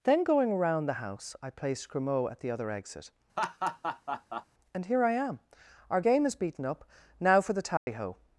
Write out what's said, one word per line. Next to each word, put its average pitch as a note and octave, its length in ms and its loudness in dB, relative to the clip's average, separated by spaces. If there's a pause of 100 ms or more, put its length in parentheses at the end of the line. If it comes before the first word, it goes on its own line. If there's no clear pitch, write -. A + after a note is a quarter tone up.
Then D#4 200 4
going C#4 280 4
around E3 360 2
the C3 120 -4
house G2+ 420 -10
I C3+ 80 -10
placed - 400 -6
Grimaud C3+ 420 -2
at - 80 -14
the B2 100 -4
other A#2 200 -4
exit, G2 420 -10 (1600)
and F3+ 100 -6
here A#3+ 200 2
I A#3 80 2
am. A#3+ 260 -4 (500)
Our F#3 120 2
game A#3+ 260 4
is C#4 100 0
beaten D#3+ 300 -4
up. C3+ 240 -6 (300)
Now F#3+ 240 8
for G#3+ 100 -4
the F#3+ 100 0
tally D#3+ 300 -2
ho." G#2 280 -8 (180)